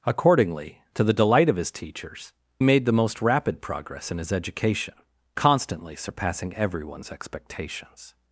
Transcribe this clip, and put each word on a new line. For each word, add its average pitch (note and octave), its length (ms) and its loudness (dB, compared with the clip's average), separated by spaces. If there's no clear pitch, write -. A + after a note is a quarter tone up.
Accordingly, F2+ 760 2
to A#2 80 2
the G#2+ 100 4
delight A2+ 340 6
of A2+ 100 2
his E2+ 120 -4
teachers, - 640 -14
made C3+ 240 4
the A#2 80 4
most A2+ 280 2
rapid A#2 400 0
progress C#2+ 520 -10
in F2 40 -4
his E2 140 -6
education, - 600 -2
constantly F#2+ 600 0
surpassing F2+ 560 -6
everyone's D#2+ 580 -6
expectations. - 1040 -10